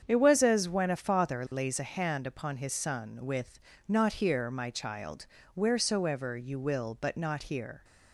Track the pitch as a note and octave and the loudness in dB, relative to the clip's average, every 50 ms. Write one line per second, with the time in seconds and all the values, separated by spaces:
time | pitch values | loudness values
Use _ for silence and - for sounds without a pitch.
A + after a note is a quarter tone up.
0 | - - A3+ A#3+ C4+ C#4+ D4 C#4 C4 A#3 A3+ G#3 F#3 F3 F3 G3 F#3 F3+ F3+ - | 2 2 4 6 8 8 8 8 6 6 6 4 2 0 0 0 2 2 0 -2
1 | - - G3 F#3 F3 - C3+ B2 B2+ C3+ C3 C3+ C3+ C3 B2+ - C#3 - - F#3+ | 0 2 4 4 4 2 0 -6 -4 -4 -4 -2 -2 -2 -2 -4 -6 -6 -4 -4
2 | F3+ E3+ D3+ C#3 C3 C3 - - - D3+ C#3 B2 C#3 C3+ - - - D#3 C#3 A#2+ | -2 -2 -2 -2 -4 -6 -8 -6 -6 -6 -6 -4 -6 -6 -6 -4 -4 -4 -4 -4
3 | A2 G#2+ A2 A#2 B2+ C3 C#3 B2+ A#2+ - - - - - - - _ - G3+ A3 | -6 -10 -12 -8 -4 -2 -2 -2 -4 -6 -14 -20 -20 -20 -20 -16 _ 0 4 4
4 | A3 G#3 - - G#3+ F#3 D3 B2 A#2+ A#2+ B2+ C3 A#2+ A#2+ - - - A#2 G#2+ G#2+ | 4 4 2 0 2 2 2 2 0 -2 -4 -6 -6 -6 -6 -6 -8 -6 -8 -8
5 | G2 D#2 D#2 - - _ - - - - _ F3+ G3+ A3+ A#3+ A#3 - - A3 G3+ | -8 -10 -10 -12 -14 _ -20 -20 -20 -16 _ -2 0 0 2 2 0 0 0 0
6 | F3+ D#3+ C#3+ B2+ C3 B2 A#2+ A#2+ A#2+ C3 C#3 C3+ C3 D3 C#3+ C3 A#2 A2+ A2+ - | 0 0 -2 -2 -4 -6 -6 -6 -6 -6 -6 -4 -2 -2 -2 -2 -2 -6 -6 -4
7 | - C#3+ - - E3 D#3 D3+ C#3+ - - D3+ B2+ A2 - - - _ _ _ _ | -4 -4 -4 -4 -4 -4 -4 -6 -6 -6 -6 -6 -6 -8 -12 -16 _ _ _ _
8 | _ - | _ -20